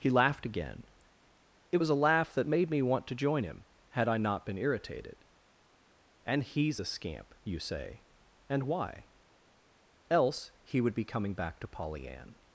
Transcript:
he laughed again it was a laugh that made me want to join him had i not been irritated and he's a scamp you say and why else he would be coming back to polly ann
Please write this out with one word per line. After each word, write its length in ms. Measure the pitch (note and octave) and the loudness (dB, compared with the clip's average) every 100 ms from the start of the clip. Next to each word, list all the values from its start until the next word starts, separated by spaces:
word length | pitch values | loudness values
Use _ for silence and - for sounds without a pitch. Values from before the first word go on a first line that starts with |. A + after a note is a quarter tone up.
he 80 | C3+ | 6
laughed 380 | B2+ C3 C#3+ B2 | 6 4 2 -6
again 380 | G#2+ C#2+ G1+ - - - _ _ _ _ _ _ | -6 -6 -10 -18 -20 -20 _ _ _ _ _ _
it 60 | |
was 140 | F3 D#3+ | 0 4
a 60 | |
laugh 400 | C#3+ D3 D#3+ E3 | 4 6 6 4
that 100 | - | 0
made 240 | C#3 D#3 F3 | 2 2 2
me 140 | D3 | 2
want 240 | B2+ B2+ - | 2 2 0
to 80 | |
join 280 | B2 C#3 D3 | -2 0 0
him 220 | F2+ - - _ _ | -2 -8 -18 _ _
had 180 | C3+ A2+ | 0 0
i 120 | A2+ | 2
not 260 | G#2+ G2+ | 0 0
been 140 | - G2 | -4 -4
irritated 680 | C3+ A#2 - C2+ - - _ _ _ _ _ _ _ _ _ _ | -2 -2 -4 -12 -12 -18 _ _ _ _ _ _ _ _ _ _
and 200 | - C#3 | -2 -2
he's 360 | - D3 D3+ C3+ | 0 0 0 0
a 60 | |
scamp 500 | F2+ - F#2+ B1+ G1+ - | -6 -6 -8 -10 -14 -12
you 160 | G#2+ E2 | -6 -6
say 440 | - D2+ G#1+ G2+ _ _ _ _ - | -4 -6 -8 -14 _ _ _ _ -6
and 140 | C#3 | -4
why 420 | C3+ F3 A#2 - - _ _ _ _ _ _ _ _ _ _ | -2 -4 -6 -10 -20 _ _ _ _ _ _ _ _ _ _
else 420 | E3+ C3 - - _ - | 4 4 2 -12 _ -2
he 160 | C3 | 2
would 120 | A#2 | 2
be 120 | G#2+ G#2+ | 0 -4
coming 280 | A#2 G2+ | -4 -4
back 260 | F#2+ E2 - | -2 -6 -6
to 80 | - | -14
polly 420 | - D#2+ D2+ C2 | -8 -8 -8 -10
ann 260 | B1+ - - _ | -14 -18 -20 _